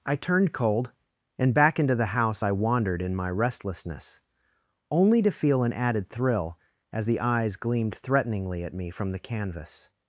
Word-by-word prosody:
I 140 - 0
turned 180 +3 +2
cold, 120 +1 0 0.5
and 130 -1 +3
back 150 +4 +6
into 140 -4 +3
the 115 -2 -1
house 110 -2 +1
I 100 -2 +1
wandered 105 -3 0
in 90 +1 -3
my 90 0 -3
restlessness, 95 -6 -4 0.7
only 200 +9 +5
to 210 -1 +4
feel 140 -7 +2
an 120 0 0
added 115 -5 -1
thrill 110 -9 -1 0.4
as 110 0 -3
the 115 0 +1
eyes 115 -4 0
gleamed 115 -1 -2
threateningly 105 -10 -1
at 85 0 -8
me 90 -2 -7
from 95 +2 -5
the 95 - -5
canvas. 95 -7 -8
115 Hz, 175 wpm, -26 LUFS, 95-125 Hz, 0.7 s, back